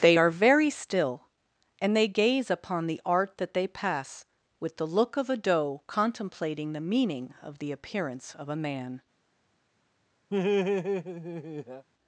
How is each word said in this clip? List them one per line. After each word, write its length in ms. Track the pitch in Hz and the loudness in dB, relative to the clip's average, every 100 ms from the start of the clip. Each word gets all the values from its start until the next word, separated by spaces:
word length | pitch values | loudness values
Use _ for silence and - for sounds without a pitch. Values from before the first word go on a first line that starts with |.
They 160 | 175 | 8
are 160 | 165 170 | 8 4
very 380 | 165 220 294 302 | 6 6 6 2
still, 540 | - - 190 139 123 _ _ _ _ _ _ | -2 -2 0 0 -2 _ _ _ _ _ _
and 140 | 196 | 0
they 120 | 220 220 | 2 2
gaze 420 | 202 220 269 240 | 4 2 2 0
upon 380 | - - 175 165 | -4 -2 -4 -2
the 140 | 160 | -4
art 320 | 185 180 196 - | 0 0 0 -4
that 160 | 180 | -4
they 140 | 185 190 | -2 -4
pass 580 | - 196 147 131 - - _ _ _ | -4 -4 -4 -6 -18 -20 _ _ _
with 160 | 160 - | -10 -4
the 100 | 160 | 0
look 300 | 180 240 - | 2 2 0
of 120 | 254 | -2
a 60 | |
doe 460 | 254 196 170 147 139 - | -2 2 2 2 -4 -6
contemplating 840 | - 220 226 196 - 160 151 151 | 0 0 -2 -10 -6 -6 -4 -6
the 180 | 151 160 | -6 -2
meaning 440 | 240 240 135 127 - | 0 0 -2 -10 -14
of 160 | - 143 | -16 -10
the 140 | 147 | -8
appearance 600 | 139 - 208 156 127 - | -8 -8 -6 -4 -6 -14
of 120 | - 143 | -14 -8
a 80 | |
man. 460 | 151 151 139 127 127 _ _ _ _ _ _ _ _ _ _ _ _ _ 196 185 202 185 196 175 196 170 170 170 170 156 151 123 131 _ _ | -4 -4 -6 -8 -12 _ _ _ _ _ _ _ _ _ _ _ _ _ 0 2 2 2 0 -2 -4 -6 -12 -10 -10 -10 -12 -12 -16 _ _